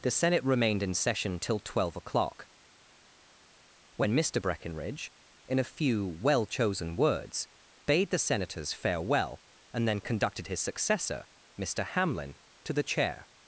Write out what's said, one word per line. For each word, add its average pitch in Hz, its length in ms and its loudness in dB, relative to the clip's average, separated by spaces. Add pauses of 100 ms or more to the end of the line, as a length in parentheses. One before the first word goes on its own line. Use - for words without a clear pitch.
The 127 80 2
Senate 170 340 2
remained 117 380 4
in 92 140 0
session 104 420 0
till 107 220 0
twelve 92 360 -2
o'clock, - 520 -2 (1500)
when 110 180 2
Mister 156 240 0
Breckinridge, 87 760 -4 (360)
in 131 100 0
a 131 60 2
few 117 440 0
well 110 380 2
chosen 98 520 0
words, 101 500 0 (400)
bade 170 240 4
the 170 80 0
senators 92 560 -2
farewell, 90 680 0 (320)
and 117 160 2
then 104 120 2
conducted 104 480 -2
his 92 120 -4
successor, - 640 -2 (320)
Mister 101 260 -4
Hamlin, 95 540 -2 (260)
to 147 120 -4
the 143 80 2
chair. 92 460 -2 (200)